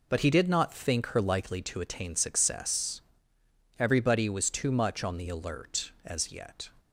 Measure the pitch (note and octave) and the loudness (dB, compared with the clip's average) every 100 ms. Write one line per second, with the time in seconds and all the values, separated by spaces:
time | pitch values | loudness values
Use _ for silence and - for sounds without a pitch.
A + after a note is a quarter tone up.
0 | _ B2+ D3 D#3 F3+ F3 D3+ - - A#2+ | _ 2 4 4 4 2 2 -2 0 2
1 | - A#2+ F#2+ F#2+ - F#2 - F#2+ F2 - | 2 0 2 0 0 -8 -6 -8 -8 -6
2 | F2+ D#2 - - - - - - - - | -6 -4 -2 0 0 0 -4 -4 -4 -8
3 | _ _ _ _ _ _ _ - A#2 C3 | _ _ _ _ _ _ _ -2 4 4
4 | A#2+ A2+ G#2+ G2 - - C#3+ B2+ G#2+ - | 6 4 2 0 -2 0 0 2 0 0
5 | G2 F2 F2 E2+ E2+ D#2 - - - - | -4 -4 -6 -6 -6 -8 -6 -6 -6 -14
6 | - E2+ - - - - - - _ | -8 -6 -4 -6 -14 -14 -16 -16 _